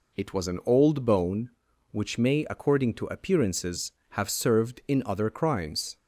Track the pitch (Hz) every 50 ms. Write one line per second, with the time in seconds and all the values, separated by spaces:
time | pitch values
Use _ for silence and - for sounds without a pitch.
0 | _ _ _ - 98 - - 98 90 92 90 - - - 123 131 147 151 156 139
1 | 123 117 104 95 87 87 98 107 120 - _ _ _ _ _ _ _ _ - 104
2 | 104 - - - 117 127 143 151 151 - 104 - - 147 143 139 135 117 101 -
3 | - - - - - - 190 165 120 95 90 - - 90 87 85 - - _ _
4 | _ _ - - 101 - - - - 131 110 110 113 120 123 - _ - 143 135
5 | - - 113 104 107 110 - - 160 160 143 98 82 76 - - - - - _
6 | _